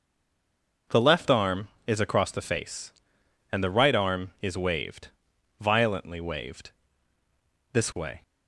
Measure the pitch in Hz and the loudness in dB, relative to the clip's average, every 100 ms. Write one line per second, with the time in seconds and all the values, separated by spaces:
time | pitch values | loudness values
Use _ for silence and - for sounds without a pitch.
0 | _ _ _ _ _ _ _ _ _ 117 | _ _ _ _ _ _ _ _ _ 4
1 | 127 165 - 120 98 92 107 _ - 107 | 6 4 4 2 2 -2 -6 _ -4 -2
2 | 101 107 95 - - 85 - - - _ | 2 2 0 -4 -4 -6 -6 -14 -14 _
3 | _ _ _ _ _ 95 95 101 143 117 | _ _ _ _ _ -2 0 4 4 4
4 | 95 92 90 _ 101 92 90 80 50 - | 0 -2 -6 _ -6 -2 -2 -2 -6 -14
5 | - _ _ _ _ _ 104 110 117 95 | -20 _ _ _ _ _ 2 2 2 0
6 | - 85 85 76 62 - - _ _ _ | -8 -10 -6 -8 -8 -14 -20 _ _ _
7 | _ _ _ _ _ _ _ 120 - - | _ _ _ _ _ _ _ -2 -2 -6
8 | 76 - _ _ | -8 -10 _ _